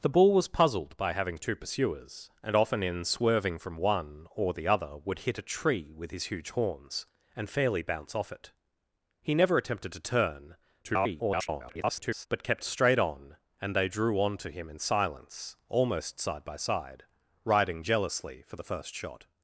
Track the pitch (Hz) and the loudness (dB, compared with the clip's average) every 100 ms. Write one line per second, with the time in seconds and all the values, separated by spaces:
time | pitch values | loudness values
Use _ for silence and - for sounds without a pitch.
0 | 147 170 196 196 - - 165 104 73 - | 4 8 8 6 2 4 4 4 -4 -4
1 | 92 90 90 85 - 104 90 - 123 71 | -2 0 -2 -2 -4 -4 -6 -2 0 -2
2 | - - - _ 110 107 110 113 92 87 | -10 -18 -20 _ 2 4 4 2 0 -2
3 | 87 - 117 113 95 82 90 82 95 98 | -4 2 4 4 2 -4 -8 -2 2 2
4 | 73 76 82 - 95 82 82 104 73 73 | -2 -14 -14 -2 -2 0 2 2 0 -8
5 | 80 - - 113 - - 156 113 76 78 | -6 -4 -4 -6 -8 -2 0 0 -4 -10
6 | 82 92 - 92 - - 107 71 69 - | -10 -8 -6 -6 -4 -2 -2 -4 -10 -12
7 | - _ _ - 107 - 131 92 80 80 | -12 _ _ -10 -6 0 0 0 -2 -6
8 | 71 110 - - - _ _ _ _ _ | -4 -6 -6 -10 -18 _ _ _ _ _
9 | _ _ - 151 180 151 - 110 95 90 | _ _ 0 4 6 4 2 -6 -6 -8
10 | - 123 92 71 71 - _ _ - 95 | 0 2 2 -2 -16 -20 _ _ -2 0
11 | 101 78 110 92 - 73 - - 104 - | 0 0 0 0 -2 -6 -8 -4 -4 -2
12 | - 110 - 113 - 113 - - 123 127 | -6 -6 -4 -4 -2 -2 -4 4 4 6
13 | 87 71 69 71 _ _ 98 98 95 101 | 4 0 -14 -20 _ _ -2 0 0 2
14 | 113 101 101 101 85 78 80 78 - 104 | 2 2 0 -2 -8 -8 -10 -8 0 2
15 | 95 67 62 - - - _ 123 127 85 | 2 -2 -16 -16 -16 -16 _ 2 2 0
16 | - - - 78 - 73 - 98 67 67 | -4 -6 -6 -6 -8 -8 -4 -4 -4 -16
17 | - _ _ _ 113 104 92 82 82 110 | -20 _ _ _ 4 4 4 -2 0 2
18 | 90 - 73 65 - - - 85 - - | 2 -4 -8 -14 -14 -14 -6 -6 -6 -10
19 | 82 62 - _ | -10 -12 -20 _